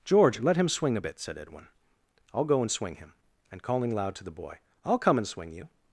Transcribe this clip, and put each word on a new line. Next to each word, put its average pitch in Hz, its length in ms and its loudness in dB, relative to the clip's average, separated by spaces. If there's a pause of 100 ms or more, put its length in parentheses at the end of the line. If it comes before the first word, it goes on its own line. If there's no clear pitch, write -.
"George!" 160 360 6
"Let 156 180 2
him 180 120 2
swing 131 280 0
a 107 40 -2
bit," 82 200 -8
said 78 180 -10
Edwin. 76 300 -16 (680)
"I'll 139 120 0
go 143 160 4
and 113 100 0
swing 87 260 -4
him." - 180 -20 (360)
And 95 120 -14
calling 123 320 -2
loud 98 220 -2
to 98 80 -16
the 90 60 -10
boy: 78 280 -14 (260)
"I'll 233 140 2
come 156 180 4
and 104 100 0
swing 82 260 -10
you." 92 160 -16 (240)